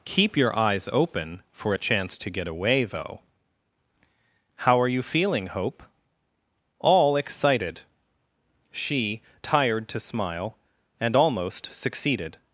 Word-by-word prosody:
Keep 205 Hz, +3 st, +3 dB
your 125 Hz, -7 st, +3 dB
eyes 105 Hz, -3 st, +1 dB
open 90 Hz, -, -1 dB
for 105 Hz, -, -3 dB
a 95 Hz, -, +2 dB
chance 95 Hz, -4 st, 0 dB
to 105 Hz, -, -7 dB
get 90 Hz, -1 st, -5 dB
away, 115 Hz, +11 st, +2 dB
though. 100 Hz, -, -9 dB, 1.4 s
How 125 Hz, 0 st, +6 dB
are 125 Hz, -, +3 dB
you 125 Hz, 0 st, -1 dB
feeling, 160 Hz, -, 0 dB
Hope?" -, -, -6 dB, 1.0 s
"All 155 Hz, -5 st, +6 dB
excited!" 140 Hz, -3 st, 0 dB, 0.9 s
She 115 Hz, -6 st, -2 dB, 0.2 s
tired 115 Hz, -7 st, +2 dB
to 110 Hz, -, -6 dB
smile, 95 Hz, -7 st, -5 dB, 0.4 s
and -, -, -1 dB
almost -, -, +2 dB
succeeded. -, -, -3 dB
115 Hz, 120 wpm, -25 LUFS, 100-140 Hz, 1.4 s, How